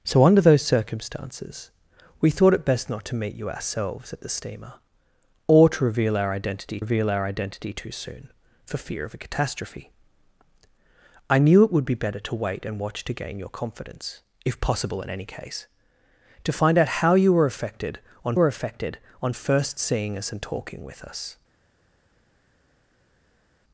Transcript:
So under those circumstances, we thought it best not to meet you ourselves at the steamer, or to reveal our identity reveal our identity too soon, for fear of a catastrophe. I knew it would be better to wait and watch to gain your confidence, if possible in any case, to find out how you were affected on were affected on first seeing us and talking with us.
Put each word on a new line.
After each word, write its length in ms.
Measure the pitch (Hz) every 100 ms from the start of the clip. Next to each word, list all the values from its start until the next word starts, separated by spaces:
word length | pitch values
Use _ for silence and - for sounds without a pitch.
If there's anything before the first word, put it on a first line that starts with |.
So 220 | - 131
under 160 | 143 202
those 220 | 165 147
circumstances, 1040 | - 120 107 110 - - - - - - - _ _ _ - _
we 100 | 160
thought 220 | - 190
it 120 | 185
best 240 | 147 123 -
not 160 | 110
to 100 | -
meet 200 | 120 104
you 140 | 117 104
ourselves 640 | - - - 98 - -
at 80 | -
the 80 | -
steamer, 440 | - 110 107 110 - _ _ _ _ _ _ -
or 220 | 156 160
to 160 | -
reveal 320 | 127 110 110 104
our 160 | 98
identity 460 | 98 104 101 - 104
reveal 320 | 107 113 107
our 160 | 101 98
identity 460 | 98 98 - 101
too 200 | - -
soon, 380 | - - - - _ _ _ -
for 120 | -
fear 260 | - 90
of 100 | 76
a 100 | -
catastrophe. 680 | - - 143 - - - - _ _ _ _ _ _ _ _ _ _ _ _ _ _
I 100 | 135
knew 240 | 147 185
it 80 | 220
would 140 | 170 127
be 100 | 120
better 240 | 107 101
to 160 | - 113
wait 300 | 104 98 107
and 140 | 104
watch 240 | 104 - -
to 80 |
gain 260 | 117 82 101
your 100 | 92
confidence, 720 | - 120 - - - - - _ _ 131
if 140 | -
possible 420 | - 110 101 95
in 80 | 92
any 160 | 95 95
case, 400 | - - - - _ _ _ _ _ _ -
to 80 | -
find 260 | - 160 165
out 220 | 151 -
how 160 | 165 185
you 180 | 190
were 120 | 175 143
affected 540 | - 107 _ 90 - _ -
on 120 | 120 120
were 120 | 160
affected 520 | - 113 - 92 - _ _
on 120 | 127
first 480 | 123 - 139 139 -
seeing 380 | - 113 104 101
us 140 | -
and 100 | 113
talking 420 | - 123 - -
with 200 | 67 -
us. 340 | - - - - _ _ _ _ _ _ _ _ _ _ _ _ _ _ _ _ _ _ _ _ _ _ _